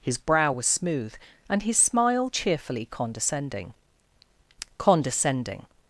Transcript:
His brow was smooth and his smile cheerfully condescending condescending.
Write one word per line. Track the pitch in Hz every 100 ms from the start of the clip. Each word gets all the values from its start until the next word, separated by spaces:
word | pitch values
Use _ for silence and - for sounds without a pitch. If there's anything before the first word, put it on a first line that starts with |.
His | - 127
brow | - 156 151
was | 127
smooth | - - 175 151 110 - - - -
and | 202
his | 208 226
smile | - 240 240 247 254
cheerfully | - - 156 - 123
condescending | 113 - 120 113 - 147 143 101 87 - _ _ _ _ _ _ _ - - -
condescending. | - 170 131 - 147 131 117 98 - _